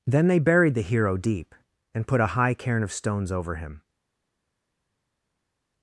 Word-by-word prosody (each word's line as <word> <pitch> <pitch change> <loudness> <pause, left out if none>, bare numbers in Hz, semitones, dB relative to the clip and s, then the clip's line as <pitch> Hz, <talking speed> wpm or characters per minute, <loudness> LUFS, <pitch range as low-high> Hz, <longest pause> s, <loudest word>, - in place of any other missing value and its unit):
Then 145 +7 +4
they 180 -1 +4
buried 165 -1 +5
the 115 - -1
hero 110 -4 0
deep 95 -3 -5 0.4
and 110 0 -5
put 130 -1 +2
a 110 - 0
high 125 0 +2
cairn 115 -3 -2
of 100 - -7
stones 100 -3 -4
over 90 -2 -5
him. 75 -2 -14
110 Hz, 155 wpm, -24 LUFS, 95-125 Hz, 0.4 s, buried